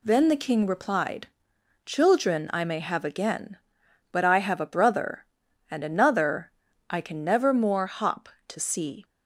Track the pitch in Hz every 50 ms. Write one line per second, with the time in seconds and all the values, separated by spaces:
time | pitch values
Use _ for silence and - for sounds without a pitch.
0 | _ 214 220 254 311 320 302 285 - - 240 220 214 190 185 - - - 196 185
1 | 156 - - - - _ _ _ _ _ _ _ _ _ _ _ _ - - 262
2 | 302 370 381 - - 202 170 156 156 - - 170 170 170 165 156 160 165 175 165
3 | - 147 - - 190 220 185 - - - 196 _ _ _ _ _ _ _ _ _
4 | _ _ - 175 180 180 185 196 196 202 185 - 156 - - 170 202 240 208 -
5 | - - - - _ _ _ _ _ _ _ _ _ _ 156 156 151 151 160 180
6 | 240 302 254 170 156 147 151 170 165 _ _ _ _ _ _ _ _ _ - 175
7 | 165 - 160 156 151 170 202 240 254 277 262 247 220 208 196 190 190 185 - -
8 | 220 170 - - _ - _ _ _ - - 160 - - - 185 160 143 - 208
9 | - _ _ _ _